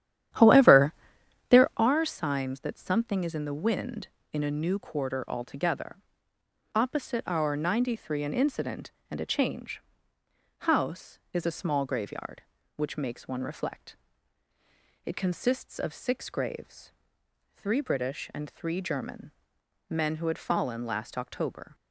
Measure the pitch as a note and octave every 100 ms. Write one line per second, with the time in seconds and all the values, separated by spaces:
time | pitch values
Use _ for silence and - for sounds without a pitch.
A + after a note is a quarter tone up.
0 | _ _ _ - A3+ C4+ B3 C3+ C#3+ -
1 | - _ _ _ _ B3 - - A3+ D4
2 | D#4+ - D3+ C#3 C3+ C3 D3 - - G3
3 | A3+ G3 E3+ D#3+ D3 C#3+ G3+ D#3+ G2+ -
4 | - _ _ D3+ D3 D3 E3 G3 - D3
5 | C3+ C3 - B2 B2 C#3+ F3 D3+ - -
6 | _ _ _ _ _ _ _ G#3+ B3 C#4+
7 | - A#3 - E3 D3+ D3 D#3+ A3 B3 A3+
8 | - D3 D3 F#3+ C#4+ - C3+ G2+ - _
9 | _ D#3 D#3 - G3+ C#3 - - _ _
10 | _ _ _ _ _ _ - C4 C#3 F3
11 | - - _ F3 E3+ - E3 D3 C#3 B2+
12 | G#2 - - - _ _ _ - D3 -
13 | C3 A#2+ - B2+ B2+ - D3 - - -
14 | _ _ _ _ _ _ _ _ _ _
15 | - F3+ F#3 F3 B3 C4 - - D#3+ -
16 | - B3+ - - B2+ - - - - _
17 | _ _ _ _ _ _ G3+ B3 C4+ C3+
18 | B2+ C#3+ - D3 D3 - E3 F3 F3 C#3
19 | - - D3+ _ _ _ _ _ _ D#3+
20 | D#3 D#3 E3 E3 - F3 C3+ A#2 A#2+ G#2+
21 | A2 - B2 - D3+ - - - _